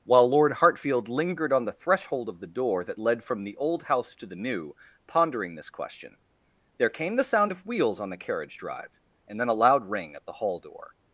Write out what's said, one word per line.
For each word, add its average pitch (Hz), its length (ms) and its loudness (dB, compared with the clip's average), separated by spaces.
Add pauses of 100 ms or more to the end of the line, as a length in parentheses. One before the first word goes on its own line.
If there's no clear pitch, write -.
While 123 240 8
Lord 147 260 4
Hartfield 135 560 2
lingered 156 440 -2
on 127 120 2
the 104 60 -4
threshold 147 560 -2
of 92 120 -10
the 92 80 -12
door 95 360 0
that 98 160 -8
led 113 240 0
from 104 220 -4
the 104 140 -8
old 160 260 -2
house 127 320 -2
to - 100 -14
the 90 100 -14
new, 92 380 -6 (340)
pondering 120 480 0
this 76 140 -14
question, - 460 -12 (640)
there 117 120 2
came 185 280 -4
the 262 60 2
sound 208 280 2
of 185 140 -12
wheels 135 340 0
on 101 100 -6
the 92 60 -8
carriage 82 420 -6
drive, - 420 -12 (280)
and 104 100 -12
then 120 120 0
a 117 40 2
loud 117 320 4
ring 90 300 -6
at - 100 -16
the - 60 -12
hall 92 280 -4
door. - 320 -18 (220)